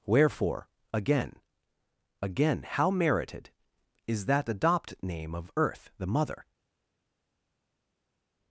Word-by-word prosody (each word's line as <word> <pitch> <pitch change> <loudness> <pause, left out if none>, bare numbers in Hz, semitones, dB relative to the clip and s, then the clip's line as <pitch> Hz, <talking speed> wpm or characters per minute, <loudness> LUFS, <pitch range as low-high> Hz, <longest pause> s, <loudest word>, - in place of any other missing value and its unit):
Wherefore, 135 +8 +3 0.2
again, 120 +5 +1 0.8
again, 140 - +1
how 185 - +2
merited 170 -7 0 0.6
Is 110 -4 -2
that 140 -1 +3
adopt 160 - +1
name 80 -3 -6
of 85 +1 -8
Earth - - 0
The - - -5
Mother! - - -1
115 Hz, 90 wpm, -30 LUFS, 95-150 Hz, 0.8 s, Wherefore